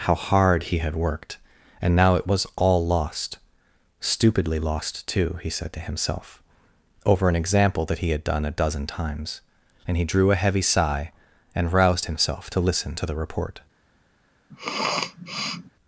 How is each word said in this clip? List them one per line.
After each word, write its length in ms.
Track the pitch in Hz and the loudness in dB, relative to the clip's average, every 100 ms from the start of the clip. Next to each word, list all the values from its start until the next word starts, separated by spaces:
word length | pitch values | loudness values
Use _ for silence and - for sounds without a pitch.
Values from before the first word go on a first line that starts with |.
How 100 | - | 0
hard 480 | 80 - 98 95 85 | -2 2 4 4 2
he 160 | - 82 | 0 -2
had 160 | 78 | -2
worked; 420 | 80 82 - - - _ _ _ _ | -2 -2 -4 -10 -18 _ _ _ _
and 160 | 87 | 2
now 200 | 87 92 | 4 6
it 100 | 90 | 4
was 220 | - 98 - | 2 -2 -2
all 280 | - 92 90 | 0 2 2
lost! 540 | 85 87 76 - - - _ _ _ _ _ _ | 2 0 0 -6 -12 -14 _ _ _ _ _ _
Stupidly 580 | - - 113 110 80 80 | -6 2 4 4 0 -2
lost, 480 | 80 78 - - | -2 -4 -6 -10
too, 320 | - 101 82 82 | -4 -2 -2 -4
he 80 | 82 | -8
said 200 | - 82 | -8 -8
to 60 | - | -8
himself, 640 | 85 73 - - - - _ _ _ _ _ _ | -8 -6 -4 -6 -10 -20 _ _ _ _ _ _
over 240 | - 95 92 | 2 4 4
an 80 | 85 | 2
example 480 | 82 101 101 85 | 2 4 4 2
that 140 | 80 82 | -2 -2
he 140 | 87 | 0
had 120 | 76 | -2
done 220 | 80 78 76 | -2 -2 -2
a 60 | |
dozen 340 | 73 78 76 71 | 0 -2 -2 -6
times; 560 | - 80 73 80 - _ _ _ _ - | -4 -6 -6 -10 -12 _ _ _ _ -4
and 120 | 85 | -2
he 80 | 82 | 2
drew 260 | 95 95 | 4 4
a 80 | 95 | 4
heavy 220 | 98 98 | 2 2
sigh, 500 | - 95 78 71 73 _ _ _ _ | 0 2 0 -2 -6 _ _ _ _
and 200 | - 85 | -4 2
roused 320 | 92 92 87 | 4 4 4
himself 440 | - 80 - - - | -4 -4 -4 -4 -4
to 100 | 95 | 0
listen 340 | 90 - 78 | 0 0 -6
to 140 | 76 82 | -6 -4
the 80 | |
report. 480 | 76 80 - - - _ _ _ _ _ _ _ _ _ - - - - - - - - - - - - _ | -4 -4 -4 -6 -10 _ _ _ _ _ _ _ _ _ -12 -8 -4 -4 -4 -6 -10 -14 -8 -8 -10 -16 _